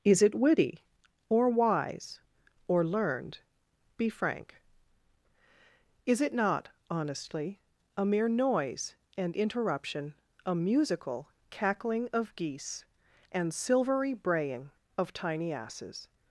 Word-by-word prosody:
Is 200 -2 +8
it 210 0 +8
witty, 300 +5 +5 0.5
or 235 +2 +6
wise, 235 -1 +2 0.5
or 175 -1 +4
learned? 210 +6 -1 0.6
Be 230 -1 +1
frank. 215 - -4 1.5
Is 250 +2 +3
it 290 - +1
not, 210 -7 +1 0.2
honestly, 160 +3 -5 0.4
a 200 - 0
mere 210 +3 +3
noise 255 +3 +1 0.2
and 175 -3 -2
interruption 155 - -2 0.3
a 185 -1 0
musical 170 - 0 0.2
cackling 225 +4 -1
of 230 -2 -1
geese, 150 -6 -6 0.5
and 175 -3 -1
silvery 265 +7 +2
braying 145 - -2 0.3
of 185 -1 -1
tiny 165 -1 -3
asses? 115 -6 -10
195 Hz, 105 wpm, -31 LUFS, 165-230 Hz, 1.5 s, Is